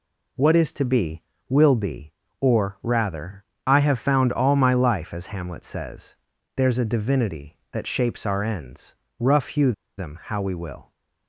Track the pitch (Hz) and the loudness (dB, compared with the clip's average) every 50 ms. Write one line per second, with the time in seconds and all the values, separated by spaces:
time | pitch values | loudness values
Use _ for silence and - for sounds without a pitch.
0 | _ _ _ _ _ _ _ - 131 151 160 170 165 - - - 135 123 131 120 | _ _ _ _ _ _ _ 0 2 4 4 4 2 2 0 -2 0 2 2 2
1 | 90 78 80 - _ _ _ _ _ _ 131 143 156 147 131 113 101 85 67 57 | 0 0 -4 -10 _ _ _ _ _ _ 4 4 6 6 4 2 0 -4 -4 -8
2 | 71 71 _ _ _ _ _ _ - 131 120 110 98 98 - _ - 113 120 117 | -12 -16 _ _ _ _ _ _ 2 4 4 4 2 0 -4 _ -4 -2 0 0
3 | 110 98 80 78 76 90 98 98 _ _ _ _ _ 131 135 147 143 151 135 123 | 0 -2 -4 -6 -10 -10 -12 -16 _ _ _ _ _ 2 4 4 4 2 0 0
4 | - 139 139 135 131 123 - - 127 135 143 139 135 127 127 123 127 123 107 87 | 0 2 2 4 2 2 2 0 0 2 2 4 4 4 4 4 2 2 2 0
5 | 78 - - 87 87 - - 95 90 90 85 60 - - - 87 76 62 55 - | -4 -6 -8 -8 -8 -6 -6 -6 -6 -6 -8 -8 -8 -6 -6 -6 -8 -8 -10 -12
6 | - - - _ _ _ _ _ _ _ _ - 131 131 117 123 120 107 120 110 | -14 -18 -18 _ _ _ _ _ _ _ _ 0 2 2 2 0 0 0 0 -2
7 | 104 117 139 135 120 98 82 71 71 73 _ _ _ _ - 117 - - - - | 0 0 0 2 0 0 -4 -8 -10 -14 _ _ _ _ -8 -8 -6 -4 -2 -2
8 | 123 120 - - - 107 98 98 104 113 110 87 69 62 65 - - - _ _ | -2 -2 -2 -4 -4 -2 -2 0 0 -2 -2 -4 -6 -10 -14 -16 -16 -18 _ _
9 | _ _ _ _ 117 127 143 147 - - - 147 143 131 104 _ _ _ _ - | _ _ _ _ 0 2 2 2 0 -2 0 2 2 2 0 _ _ _ _ -10
10 | 90 76 76 - - - 107 104 98 98 92 85 85 78 62 - - _ _ _ | -10 -10 -10 -14 -8 -6 -4 -2 -2 -2 -4 -4 -6 -8 -10 -12 -16 _ _ _
11 | _ _ _ _ _ | _ _ _ _ _